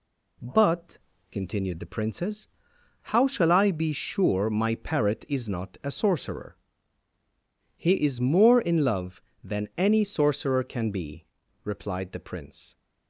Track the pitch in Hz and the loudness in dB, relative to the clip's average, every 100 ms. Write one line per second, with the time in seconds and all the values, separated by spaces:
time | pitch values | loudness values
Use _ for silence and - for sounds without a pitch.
0 | _ _ _ _ 123 208 196 175 - - | _ _ _ _ 0 4 4 2 -6 -20
1 | _ _ _ 101 90 101 95 87 95 - | _ _ _ -6 -2 -2 -2 -4 -6 -4
2 | 107 - 185 208 - _ _ _ _ _ | -4 -2 -4 -6 -14 _ _ _ _ _
3 | - 233 269 - 165 180 208 156 160 147 | -2 2 2 2 4 4 2 0 -2 -2
4 | - - 175 92 107 107 110 117 - 156 | -4 0 2 2 0 0 0 -2 -2 0
5 | 107 110 - 139 113 90 92 - 143 - | 0 -2 -4 -4 -2 -4 -6 -8 -6 0
6 | 208 175 - 73 - _ _ _ _ _ | 0 0 -4 -8 -10 _ _ _ _ _
7 | _ _ _ _ _ _ _ _ 165 196 | _ _ _ _ _ _ _ _ 0 2
8 | 147 120 127 170 226 247 170 170 135 98 | 0 0 0 6 6 6 4 2 2 0
9 | 90 - _ _ 95 104 104 - 196 220 | -4 -12 _ _ -4 -4 -4 0 2 2
10 | 208 - 147 139 139 131 127 127 113 95 | 0 2 2 2 0 -2 -2 -2 -2 -2
11 | 78 80 _ _ _ _ 104 104 104 92 | -6 -10 _ _ _ _ -8 -6 -4 -4
12 | 98 90 - 90 71 - - - _ _ | -4 -8 -8 -10 -10 -12 -12 -16 _ _